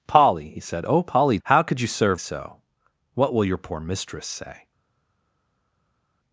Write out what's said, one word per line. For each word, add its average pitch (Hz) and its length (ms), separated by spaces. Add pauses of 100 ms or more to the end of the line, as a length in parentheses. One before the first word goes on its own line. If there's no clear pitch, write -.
"Polly", 98 420
he - 100
said, 85 260
"oh, 151 180
Polly 131 400
how 147 180
could 147 180
you 120 80
serve 98 320
so? - 460 (520)
What 135 200
will 107 120
your 92 120
poor 80 220
mistress 82 480
say"? - 380 (1700)